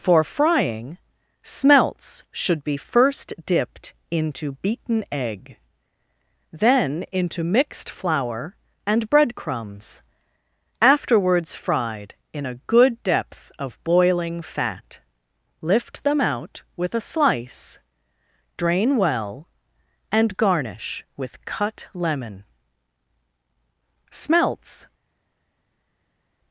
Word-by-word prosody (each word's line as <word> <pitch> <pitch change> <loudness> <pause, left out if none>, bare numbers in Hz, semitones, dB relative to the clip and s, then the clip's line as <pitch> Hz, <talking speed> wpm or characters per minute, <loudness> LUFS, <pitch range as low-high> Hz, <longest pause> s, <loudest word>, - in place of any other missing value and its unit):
For 170 -4 +5
frying, 175 - 0 0.5
smelts 285 +1 +4
should 165 -6 +1
be 145 0 -2
first 255 - +2
dipped - - -1 0.2
into 155 -3 -2
beaten 220 - -2
egg, 120 -8 -5 0.9
then 190 - +2
into 180 -3 -1
mixed 230 - +1
flour 140 - -3 0.3
and 220 +1 +1
breadcrumbs, 120 - 0 0.8
afterwards 210 - +4
fried 110 -4 -3 0.2
in 145 -2 -6
a 125 -1 -7
good 235 +1 +5
depth 185 -5 -2
of 135 -3 -8
boiling 175 -1 +2
fat. 160 - -6 0.6
Lift 195 +12 -1
them 290 0 +2
out - - -2
with 180 +3 -3
a 230 - +1
slice, 230 - 0 0.8
drain 190 +11 +2
well, 130 - -1 0.6
and 220 -3 +2
garnish 150 - -1
with 130 -3 -9
cut 210 +1 -4
lemon. 135 - -4 1.7
Smelts 335 +2 +1
175 Hz, 90 wpm, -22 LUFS, 140-230 Hz, 1.7 s, For